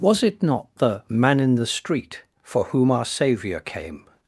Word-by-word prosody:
Was 210 Hz, +3 st, +4 dB
it 210 Hz, -1 st, +1 dB
not 150 Hz, -9 st, 0 dB
the 110 Hz, -5 st, 0 dB
"man 130 Hz, +4 st, +3 dB
in 130 Hz, -2 st, +3 dB
the 115 Hz, -1 st, -1 dB
street" -, -, -4 dB, 0.2 s
for -, -, -1 dB
whom 130 Hz, -1 st, +3 dB
our 125 Hz, -, +2 dB
Saviour 130 Hz, -, -1 dB
came? -, -, -12 dB
130 Hz, 185 wpm, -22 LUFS, 120-160 Hz, 0.2 s, Was